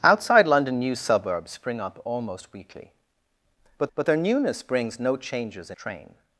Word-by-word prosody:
Outside 210 +1 +7
London 140 -4 +3
new 125 0 -2
suburbs - - -1
spring 120 -2 -7
up 95 -4 -9
almost 115 -6 -7
weekly. - - -19 0.9
But 145 0 -3
but 150 - -4
their 155 -2 +4
newness 240 - 0
brings 120 -2 -3
no 130 +2 0
changes 120 - -8
in - - -14
train. - - -12
130 Hz, 160 wpm, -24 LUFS, 120-150 Hz, 0.9 s, Outside